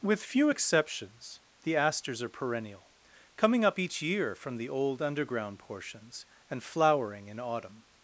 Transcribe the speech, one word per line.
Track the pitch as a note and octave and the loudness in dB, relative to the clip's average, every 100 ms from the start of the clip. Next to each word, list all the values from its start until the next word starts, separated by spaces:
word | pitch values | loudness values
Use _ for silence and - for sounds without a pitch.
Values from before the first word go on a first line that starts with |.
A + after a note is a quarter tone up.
With | G3 G#3 | 2 0
few | - B3+ D4 | 2 4 4
exceptions, | - - D#3+ - - F#2+ A2 - - _ _ | 2 4 4 4 -6 -12 -16 -18 -18 _ _
the | D#3+ D#3+ | 0 4
Asters | D3+ - - A#2 | 4 2 -6 -4
are | A#2+ | -6
perennial, | - C3 A#2 G#2+ G2 - _ _ - - - | -4 -4 -4 -6 -14 -20 _ _ -20 -20 2
coming | G#3+ A#3+ G#3+ | 4 6 4
up | F#3+ | 2
each | F3+ - | -4 -2
year | D3+ G3+ C3+ | -2 0 -2
from | F#2 C#3 A#2+ | -4 -8 -6
the | A#2+ | -4
old | C3+ C#3 B2+ | 0 0 0
underground | D3 C#3+ C#3 A#2+ G#2 G2 | -2 -2 -2 -2 -4 -10
portions | - G2+ - A2+ A2+ - - - _ | -12 -12 -12 -16 -16 -16 -16 -20 _
and | B2+ | -10
flowering | - D#3+ D#3 D3 A2 G#2 G2+ | -6 4 4 4 0 -8 -12
in | G#2+ | -10
autumn. | B2 A#2 F#2+ A2 _ _ | -6 -6 -6 -18 _ _